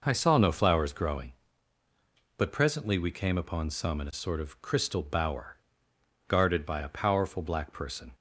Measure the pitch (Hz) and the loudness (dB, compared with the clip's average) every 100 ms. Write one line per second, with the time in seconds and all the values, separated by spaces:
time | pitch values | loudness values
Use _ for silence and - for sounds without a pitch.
0 | 147 123 170 151 95 78 98 82 73 - | 0 2 4 6 6 6 4 4 2 -2
1 | 82 71 67 - _ _ _ _ _ _ | -2 -2 -8 -16 _ _ _ _ _ _
2 | _ _ _ - 104 - 151 151 107 95 | _ _ _ -4 -4 2 0 0 -2 0
3 | 85 - 95 92 82 85 80 - 87 76 | -2 -2 -2 0 -2 -4 -4 -4 -4 -4
4 | 71 - - 80 73 - - 147 - 95 | -6 -8 -6 -4 -6 -12 -2 -2 0 -4
5 | 78 82 80 65 - - _ _ _ _ | -2 -2 -2 -4 -10 -20 _ _ _ _
6 | _ _ _ 92 92 85 76 78 73 - | _ _ _ 2 4 2 -2 -6 -6 -2
7 | 107 98 95 - 82 82 76 - 71 - | 2 2 0 -4 -4 -4 -4 -10 -10 -10
8 | 62 - | -14 -18